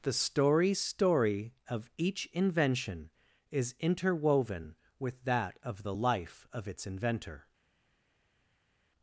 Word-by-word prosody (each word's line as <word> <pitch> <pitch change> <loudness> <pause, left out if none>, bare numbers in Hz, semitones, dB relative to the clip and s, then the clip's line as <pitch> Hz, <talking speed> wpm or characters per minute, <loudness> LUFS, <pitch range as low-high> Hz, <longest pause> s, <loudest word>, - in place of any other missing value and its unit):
The 135 - 0
story 145 +8 +4
story 120 - +2 0.2
of 120 0 -6
each 185 +4 -1
invention 130 - +1 0.4
is 125 -4 -1
interwoven 150 - +1 0.2
with 125 -1 -7
that 120 -7 0
of 105 -4 -8
the 100 -2 -5
life 105 -5 -1
of - - -8
its - - -8
inventor. 110 +4 -4
125 Hz, 105 wpm, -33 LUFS, 105-155 Hz, 0.4 s, story